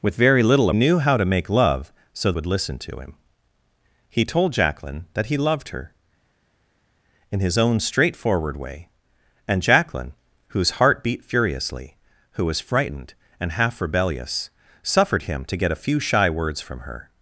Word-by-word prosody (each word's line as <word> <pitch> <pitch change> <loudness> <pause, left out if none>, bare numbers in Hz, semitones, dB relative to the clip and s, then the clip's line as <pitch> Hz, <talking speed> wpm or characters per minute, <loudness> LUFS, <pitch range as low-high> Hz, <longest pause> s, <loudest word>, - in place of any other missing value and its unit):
With 105 - -1
very 130 +1 +6
little 135 +5 +5
knew 140 +11 +4
how 145 -3 +3
to 95 - +2
make 90 -3 0
love 65 0 +1 0.2
so 100 - -1
would 85 -1 -6
listen 95 -8 -3
to - - -11
him. - - -16 0.9
He 115 - +1
told 175 +6 0
Jacqueline 75 - -2
that 110 - -2
he 145 - -1
loved 150 0 -1
her, 65 - -11 1.4
in 100 - -3
his 90 0 0
own 115 -1 +3
straightforward 105 - 0
way; 85 +3 -12 0.6
and 100 -2 0
Jacqueline, 65 -6 +3 0.3
whose - - -1
heart - - +5
beat 120 +1 -3
furiously, 65 - -3 0.4
who - - -3
was 80 -1 -2
frightened 70 -4 -3 0.3
and 85 -1 -3
half 115 +5 -1
rebellious, 90 -7 -3 0.3
suffered - - +2
him 70 -3 -6
to - - -5
get - - 0
a - - -6
few 145 +2 0
shy 105 -8 +3
words 80 -2 -4
from 65 -1 -13
her. 65 0 -14
95 Hz, 165 wpm, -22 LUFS, 75-120 Hz, 1.4 s, very